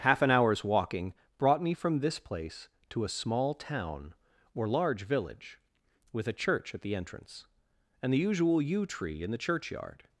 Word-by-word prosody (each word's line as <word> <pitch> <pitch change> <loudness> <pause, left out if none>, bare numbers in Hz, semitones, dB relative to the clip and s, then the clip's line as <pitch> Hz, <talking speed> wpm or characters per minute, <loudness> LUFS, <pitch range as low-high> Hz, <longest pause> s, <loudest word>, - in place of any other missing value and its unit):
Half 135 +2 +6
an 140 - +7
hour's 120 -4 +6
walking 95 -3 0 0.2
brought 140 +3 +5
me 170 0 0
from 165 -3 0
this 155 +2 0
place 80 -1 -9 0.2
to - - -3
a - - -3
small 130 +5 0
town, 80 - -7 0.4
or 115 -2 -1
large 130 - +1
village, - - -4 0.5
with - - -4
a - - 0
church - - 0
at - - -9
the 105 0 -3
entrance, 90 -3 -10 0.6
and 125 - 0
the 135 +7 +4
usual 170 -6 +4
yew 195 +7 0
tree 80 - -6
in 85 - -5
the 115 - -2
churchyard. 170 +6 -4
130 Hz, 175 wpm, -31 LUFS, 100-160 Hz, 0.6 s, an